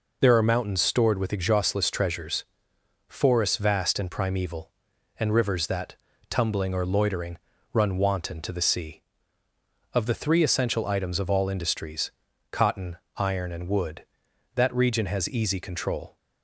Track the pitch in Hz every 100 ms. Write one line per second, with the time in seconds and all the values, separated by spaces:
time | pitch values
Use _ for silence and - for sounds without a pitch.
0 | _ _ 127 117 110 117 104 98 - -
1 | 113 98 92 104 85 107 98 101 - -
2 | 92 82 78 - - _ _ _ _ _
3 | _ - 139 123 104 - 104 101 90 -
4 | 90 - 95 95 90 82 - _ _ _
5 | _ _ 107 113 101 92 - 92 90 -
6 | _ _ _ - 113 101 95 92 90 98
7 | 104 92 85 85 _ _ _ 117 104 92
8 | 98 95 - 80 - 87 - 90 78 -
9 | _ _ _ _ _ _ _ _ _ 123
10 | 113 113 147 165 156 - 123 117 101 101
11 | 90 87 95 98 95 95 82 - 78 78
12 | - _ _ _ _ - 107 101 92 85
13 | _ - 98 95 90 85 87 101 82 76
14 | - _ _ _ _ - 127 123 127 117
15 | 92 101 92 110 104 95 - 87 - 80
16 | - _ _ _